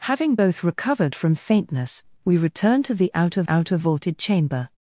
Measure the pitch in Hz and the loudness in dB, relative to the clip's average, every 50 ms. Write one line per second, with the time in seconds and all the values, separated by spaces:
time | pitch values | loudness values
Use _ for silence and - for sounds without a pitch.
0 | - - 269 262 320 311 254 214 202 190 170 - - 170 - - - 247 285 - | -2 -4 -2 0 0 0 2 2 2 2 2 0 -2 -4 -2 -2 -4 -4 0 0
1 | 175 143 - - - 160 160 147 - - 220 214 - - 156 127 127 123 - - | 0 -2 -2 0 0 0 0 0 0 0 0 0 2 0 -4 -6 -4 -6 -8 -10
2 | _ - - _ _ 185 175 170 165 160 _ - 202 214 247 269 269 - 233 180 | _ -16 -20 _ _ 0 2 2 2 0 _ 0 2 2 2 2 0 -2 0 0
3 | 185 170 - 165 170 175 - 196 175 156 160 165 165 - 185 165 165 165 156 147 | 0 0 2 0 0 0 0 -2 0 2 0 0 2 0 -2 0 0 0 -2 0
4 | - 180 160 - - - 208 175 151 139 139 127 123 - _ _ _ _ | -2 -6 -4 -4 -2 0 0 0 0 0 -2 -4 -6 -8 _ _ _ _